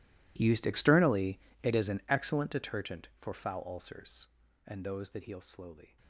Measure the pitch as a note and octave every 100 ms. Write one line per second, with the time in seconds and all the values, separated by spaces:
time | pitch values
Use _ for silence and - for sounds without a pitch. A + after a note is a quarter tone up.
0 | _ - - - A2+ A2+ - - - D#3+
1 | E3+ G2+ F#2+ G2 - _ B2 A2+ G2+ G2
2 | - C#3 - D3+ D3 C#3 - G#2+ - F2
3 | - _ - F#2+ G#2+ F#2+ F2+ F2+ - -
4 | - - - _ _ _ - G2+ F#2+ G2
5 | G2 G#2 F#2+ F#2 - - F2+ D#2 - _